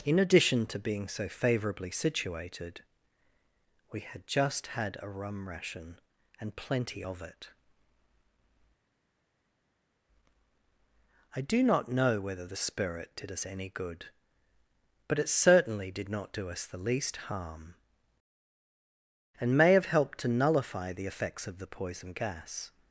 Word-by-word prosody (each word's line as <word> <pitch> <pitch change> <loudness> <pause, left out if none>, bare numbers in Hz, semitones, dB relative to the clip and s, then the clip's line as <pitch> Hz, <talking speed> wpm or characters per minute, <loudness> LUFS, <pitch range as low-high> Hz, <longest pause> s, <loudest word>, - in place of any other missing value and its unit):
In 150 +4 +3
addition 180 -11 +6
to 115 - -6
being 100 -1 -4
so 105 0 -5
favourably 105 -3 -1
situated, 90 - -4 1.1
we - - -7
had - - -14
just 140 0 +1
had 105 -5 -5
a 100 - -10
rum 100 0 -9
ration 85 -1 -10 0.4
and 105 -1 -9
plenty 125 -7 -4
of 95 -1 -9
it. - - -15 3.8
I 130 - -4
do 230 - +2
not 215 - +3
know 125 -4 +2
whether 95 -2 -8
the 95 +2 -12
spirit 85 -3 -2
did - - -10
us - - -4
any 95 0 -9
good, 90 -3 -9 1.0
but 155 - 0
it 150 - 0
certainly 115 - +7
did 100 +1 -8
not 105 -2 -7
do 95 -5 -6
us 85 - -4
the - - -12
least 125 +9 -1
harm, 85 -3 -10 1.7
and 125 +2 +2
may 165 +4 +10
have 190 -1 +6
helped 145 -4 +2
to - - -3
nullify 120 - +1
the 95 +2 -8
effects 95 - -6
of 90 - -12
the 95 - -10
poison 90 -1 -9
gas. - - -7
100 Hz, 135 wpm, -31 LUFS, 95-130 Hz, 3.8 s, may